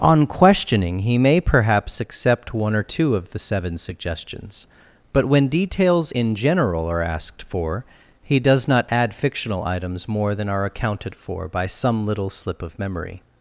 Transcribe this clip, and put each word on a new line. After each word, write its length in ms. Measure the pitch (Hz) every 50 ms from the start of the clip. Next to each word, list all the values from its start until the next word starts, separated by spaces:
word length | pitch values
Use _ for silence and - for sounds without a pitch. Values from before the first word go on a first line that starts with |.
On 240 | - 156 160 151 151
questioning 720 | 139 - - 180 185 202 - - - 120 104 90 85 90 95
he 180 | 98 120 120 120
may 200 | 131 135 156 180
perhaps 600 | 175 - - 127 110 113 107 104 - - - -
accept 540 | 113 - - - - 127 120 - - - -
one 180 | 110 107 107 107
or 80 | 107
two 340 | 101 - - - 160 147 117
of 140 | 95 90 -
the 100 | - 104
seven 380 | - - 107 98 87 90 85
suggestions, 880 | 85 - - 90 - - 87 82 - - - - - - 104 - - - _ _ - _ - _ _ _ _ -
but 120 | 139 -
when 220 | 135 139 143 139
details 640 | 131 139 170 196 185 - - 190 180 175 170 160 -
in 260 | - 123 117 113 110
general 520 | 98 113 143 175 185 143 98 85 82 82
are 140 | 85 85 85
asked 400 | 85 82 80 80 - - - -
for 440 | - - - 92 82 80 82 107 - - - _ _ _ _ _ _
he 160 | - 143 131
does 280 | 123 135 135 135 -
not 180 | - 131 120 - -
add 240 | 117 120 120 110 -
fictional 500 | - - 139 - - - 113 101 90 -
items 420 | 87 90 90 90 90 90 90 -
more 280 | - 107 107 104 104 104
than 160 | 101 104 101
are 140 | 98 98 98
accounted 500 | 98 - - - 110 104 101 - 101 -
for 340 | _ - - 90 85 87 90
by 160 | - 92 92
some 400 | 92 - - - 123 113 110 107
little 240 | 104 104 104 98 98
slip 320 | - - - 98 87 _
of 180 | 85 80 - -
memory. 440 | 98 98 92 85 85 90 87 92 _ _ _ _